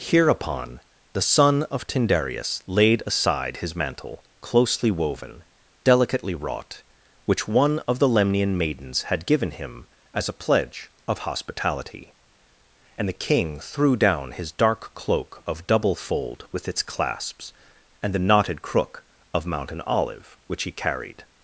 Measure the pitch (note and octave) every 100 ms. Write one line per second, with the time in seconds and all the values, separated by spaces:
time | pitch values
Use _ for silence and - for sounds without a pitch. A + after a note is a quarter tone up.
0 | - E3 D#3+ - - C2+ A#1+ B1 _ _
1 | _ G2 - - C#3+ C#3+ D3+ C3+ - C3+
2 | A2+ E2+ C2+ A#1 - - - F#2+ A2 A2+
3 | - - G2 D2 B1+ - F2 E2 C#2+ C2
4 | A#1+ B1 _ _ - A#2 B2 - A#2 E2+
5 | D#2 C2 B1 A1 - _ _ _ C3 B2+
6 | B2 C3+ F#2+ E2+ C#2+ A1+ - - _ _
7 | _ _ - F#2+ - A2+ C#3+ D3+ - B2+
8 | C#3 A2+ G2 G2 G2 F#2 D#2+ C#2+ C2 -
9 | - F2+ - D3 F#2 D#2 C#2 A#1+ - _
10 | _ - - - - A#2+ C2+ - - _
11 | - A2 - C2+ - - F2+ C#2+ - F#2+
12 | - _ _ _ _ _ _ _ _ -
13 | G2 - - C#3+ E2 D2+ - - C#3+ A#2+
14 | G#2 D#2 C2+ - D#2+ - A2+ A2 - -
15 | - E2 C#2 - - D#2+ - A2 G#2 F2
16 | - D#2+ B1 A#1+ - F2+ - - - -
17 | C#2 G#1+ - - - _ _ _ _ _
18 | G#2 F#2 F#2 G#2 G2 D#2 - - D2 -
19 | _ _ _ E2+ E2 D2+ C#2 D#2+ - A2+
20 | C2+ G#1+ - - _ - - - E2+ C2+
21 | G1+ - - _